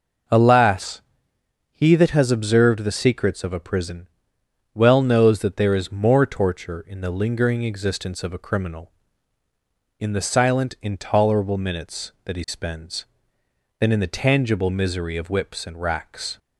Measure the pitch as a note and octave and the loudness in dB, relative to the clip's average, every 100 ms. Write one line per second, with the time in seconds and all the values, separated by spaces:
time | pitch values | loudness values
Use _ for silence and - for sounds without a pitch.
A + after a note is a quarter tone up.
0 | _ _ _ A#2 A#2 B2 A2+ F#2 - - | _ _ _ 4 6 6 6 2 -8 -16
1 | _ _ _ _ _ _ _ _ D#3 E3 | _ _ _ _ _ _ _ _ 4 6
2 | E3+ D3 B2 A#2 G#2 A2+ A#2+ A2+ G#2 - | 4 4 2 0 2 4 4 2 -4 0
3 | B2+ A#2+ G2+ - F#2 F2 - F#2+ E2+ F2 | 0 0 -4 -4 -8 -8 -4 -4 -4 -12
4 | F2+ _ _ _ _ _ _ G#2+ A#2 C3 | -16 _ _ _ _ _ _ 2 6 6
5 | C3 A#2 A2+ G#2 G2+ - G2+ G2 F2+ G2+ | 4 6 6 4 -4 -2 0 0 -4 -2
6 | A2 C3+ C3+ - F#2+ F2 - E2+ - G2 | 2 2 2 0 -2 -2 -12 -14 -12 -8
7 | F#2 F2+ A2 A#2 A#2+ A#2+ A#2 G#2 G2 - | -6 -4 -4 0 0 0 -6 -4 -6 -4
8 | F#2+ F#2 F2+ F2+ - G#2 F#2 E2 E2 _ | -8 -8 -10 -10 -6 -4 -4 -10 -18 _
9 | _ _ _ _ _ _ _ _ _ _ | _ _ _ _ _ _ _ _ _ _
10 | G#2+ G2+ - B2+ B2+ C3 B2+ - G#2 G2+ | -6 -4 -2 0 2 0 -4 -8 -8 -8
11 | - G#2+ G#2+ G#2+ G2 G2 F#2+ E2+ D#2 - | 0 2 4 0 -2 -4 -4 -6 -10 -14
12 | - _ - E2 E2+ - E2+ D#2+ E2 - | -16 _ -10 -8 -8 -8 -10 -10 -12 -14
13 | - _ _ _ _ _ _ _ A2 G#2+ | -14 _ _ _ _ _ _ _ 0 0
14 | F#2 - C3 C#3 A#2+ G2+ F#2 F#2+ F#2+ F2 | -2 -2 0 0 0 -2 -2 -2 -4 -4
15 | E2+ E2 E2 F#2+ - - - E2 E2+ D#2+ | -6 -8 -4 -4 -4 -12 -14 -8 -4 -4
16 | - - - - _ | -8 -14 -12 -12 _